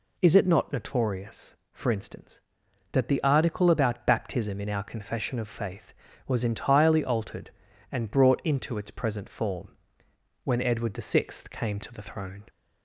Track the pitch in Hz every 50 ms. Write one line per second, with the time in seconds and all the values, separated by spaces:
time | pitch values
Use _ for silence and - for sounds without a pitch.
0 | _ _ _ _ - 170 151 190 - 175 170 131 - - - 120 - - - 127
1 | 117 107 98 92 98 - - - - - - _ _ _ _ - - 131 110 101
2 | - - - - - - - - _ _ _ _ _ _ _ _ _ _ - 131
3 | 120 - 139 135 - 135 143 151 160 165 - - 180 175 165 147 139 123 117 -
4 | _ - 120 - - - - 123 107 107 95 101 101 104 104 101 98 - - 113
5 | 101 - 123 113 - - - 120 110 - - - 107 92 90 92 - - - _
6 | - - - - _ - 131 120 120 117 113 - - - 139 143 156 160 160 160
7 | - - 120 113 107 - - 95 - - _ _ _ _ _ _ _ _ - 123
8 | 117 104 - 135 135 131 131 - - 160 143 131 - - 120 107 104 - - -
9 | - 113 107 107 98 - - - 117 101 92 90 - - _ _ _ _ _ _
10 | _ _ _ _ _ _ _ _ _ 143 123 120 - 123 120 113 117 113 104 -
11 | - - - 156 - - - - - - - - 123 107 104 101 - - 117 110
12 | 104 - - 104 98 92 95 101 104 - _ _ _ _ _ _